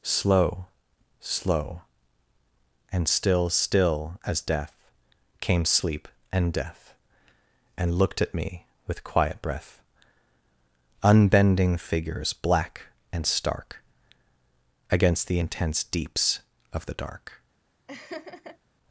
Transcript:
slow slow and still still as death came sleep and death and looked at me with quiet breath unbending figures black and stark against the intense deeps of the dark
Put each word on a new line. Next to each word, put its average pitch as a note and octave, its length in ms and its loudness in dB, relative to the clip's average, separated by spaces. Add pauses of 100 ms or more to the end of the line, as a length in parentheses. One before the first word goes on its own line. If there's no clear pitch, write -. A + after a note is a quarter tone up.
slow F2+ 600 0 (540)
slow E2+ 640 -4 (1080)
and F2 160 0
still F2+ 440 2
still E2 760 0
as - 160 -2
death D2+ 320 -4 (680)
came F2 220 0
sleep - 440 -2 (260)
and F2+ 180 2
death - 440 -10 (800)
and F2 160 0
looked F#2+ 260 0
at - 140 -2
me E2+ 320 -8 (220)
with - 160 -8
quiet D#2 400 -2
breath - 360 -8 (1200)
unbending G2 760 6
figures - 560 -4
black E2 480 0 (320)
and D#2+ 140 -2
stark - 560 -6 (1040)
against F2+ 380 2
the F2+ 120 0
intense E2 460 -2
deeps - 600 -4 (300)
of - 120 -6
the - 100 -10
dark - 460 -14 (1500)